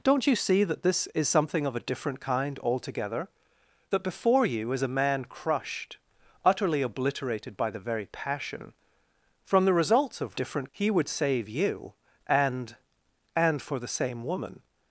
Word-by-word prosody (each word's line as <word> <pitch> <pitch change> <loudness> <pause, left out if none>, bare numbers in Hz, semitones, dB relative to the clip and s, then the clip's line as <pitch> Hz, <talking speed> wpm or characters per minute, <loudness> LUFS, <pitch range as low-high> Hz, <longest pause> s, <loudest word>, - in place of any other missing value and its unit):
Don't 270 -1 +5
you 280 -4 +6
see 195 -2 +4
that 205 - -3
this 180 0 +3
is 155 -3 +2
something 155 -1 +3
of 135 -3 -2
a 120 - -5
different 130 +1 -4
kind 135 +1 -1
altogether, 120 +1 -2 0.6
that 195 -1 +1
before 235 +8 +3
you 115 - -2
is 135 0 -1
a 135 - +2
man 135 0 +1
crushed, - - -4 0.5
utterly 185 -6 +4
obliterated 130 -3 -3
by 110 - 0
the 115 - -8
very 110 0 -4
passion, 140 -1 -6 0.7
from 190 -1 +4
the 190 - +6
results 225 - +3
of - - -5
different 130 +1 -4
he 205 +1 0
would 175 -8 +2
save 130 -8 0
you, 160 - -2 0.3
and... 125 -4 +2 0.6
and 165 -4 +3
for 140 - -4
the 120 0 -8
same 120 -2 -2
woman! 180 +7 -5
140 Hz, 160 wpm, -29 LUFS, 125-185 Hz, 0.7 s, you